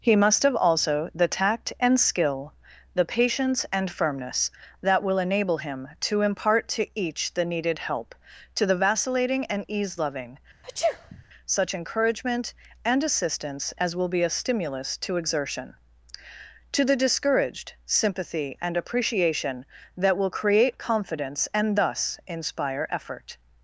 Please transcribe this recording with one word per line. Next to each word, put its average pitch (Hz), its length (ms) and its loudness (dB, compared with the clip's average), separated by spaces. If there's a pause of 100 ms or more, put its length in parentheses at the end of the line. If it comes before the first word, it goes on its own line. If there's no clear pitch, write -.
He 226 120 6
must 208 260 6
have 277 140 4
also 160 580 2
the 170 140 2
tact 196 520 -2
and 254 200 4
skill, 143 560 0 (400)
the 175 100 4
patience 254 680 0
and 190 200 -2
firmness, 139 580 -2 (320)
that 190 220 4
will 190 160 2
enable 185 400 0
him 139 300 -8 (200)
to 208 140 2
impart 214 460 2
to - 180 -2 (120)
each - 360 -4
the 175 100 0
needed 165 320 -2
help, 123 380 -6 (400)
to 226 100 2
the 185 100 4
vacillating 254 680 0
and 202 220 -4
ease 202 320 -4
loving, 135 400 -4 (1040)
such - 300 0
encouragement 226 800 -2 (280)
and 262 220 2
assistance 151 720 -2
as 175 180 0
will 180 140 0
be 175 140 2
a 170 80 2
stimulus 156 680 -2
to 180 220 -2
exertion; 147 560 -4 (960)
to 277 140 4
the 269 100 4
discouraged, 247 760 0 (100)
sympathy 160 760 -2
and 175 160 0
appreciation 170 880 0 (320)
that 185 180 2
will 196 140 2
create 214 480 2
confidence 147 760 -2
and 214 220 2
thus 156 500 0
inspire 156 640 -4
effort. - 460 -8 (280)